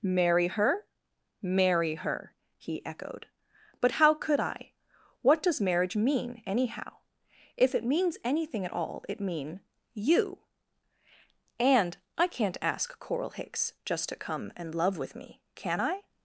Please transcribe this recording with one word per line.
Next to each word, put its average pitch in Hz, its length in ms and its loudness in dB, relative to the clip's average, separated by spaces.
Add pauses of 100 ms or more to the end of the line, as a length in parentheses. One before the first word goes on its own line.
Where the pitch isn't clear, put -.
"Marry 175 440 4
her? 240 380 0 (560)
Marry 180 540 2
her?" - 400 -6 (220)
he - 280 -8
echoed. - 420 -10 (520)
"But 247 140 4
how 311 200 6
could 302 260 0
I? - 340 -4 (480)
What - 220 6
does 339 160 2
marriage 185 360 2
mean 233 500 0
anyhow? 214 520 -4 (600)
If 240 180 4
it 233 80 0
means 320 400 2
anything 262 420 0
at - 80 -6
all - 360 -4
it - 120 -6
mean 175 420 -4 (320)
you! 233 460 0 (1200)
And 233 380 4 (200)
I 349 100 2
can't 202 340 -2
ask - 380 -4
Coral - 320 -4
Hicks - 420 -8 (120)
just - 240 -4
to - 80 -6
come 139 400 -6
and 165 180 -8
love 175 240 0
with 135 180 -6
me, - 260 -16 (120)
can 180 280 -4
I?" 339 260 -2 (200)